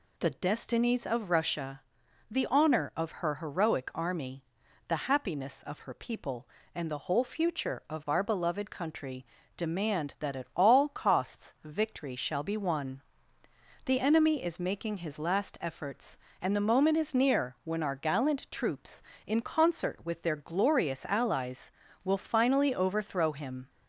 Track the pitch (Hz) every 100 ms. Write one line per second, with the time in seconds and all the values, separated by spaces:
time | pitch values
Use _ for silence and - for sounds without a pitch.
0 | _ _ 165 - 180 220 - 233 240 247
1 | - 233 190 170 156 - 135 139 _ _
2 | _ _ _ 233 262 277 311 226 143 -
3 | 165 - 160 143 160 147 220 147 - -
4 | 170 180 131 135 _ _ _ _ - 160
5 | - 285 233 151 135 - 147 147 - 123
6 | - 220 147 123 - - _ 165 165 147
7 | - 196 254 - 339 - 175 127 - 156
8 | 147 156 196 196 170 175 202 - 160 -
9 | 135 131 - - _ - 160 175 214 196
10 | 143 - 147 135 127 - 202 262 294 -
11 | - 160 127 - - _ 156 156 220 -
12 | 143 123 - 147 156 214 196 151 135 135
13 | _ _ _ _ _ _ _ - - 254
14 | 262 311 311 311 175 170 180 202 214 202
15 | 170 143 160 196 202 - 170 - 143 -
16 | - - _ _ 185 202 208 247 302 311
17 | 311 254 277 208 127 - - 160 151 135
18 | 156 180 285 285 - - 226 143 - -
19 | - - - 220 - - 330 - 160 -
20 | 147 170 170 151 - 170 247 302 156 131
21 | - 208 240 143 127 127 - _ - -
22 | 185 196 - 220 240 269 285 - 185 202
23 | 202 185 160 143 139 127 127 _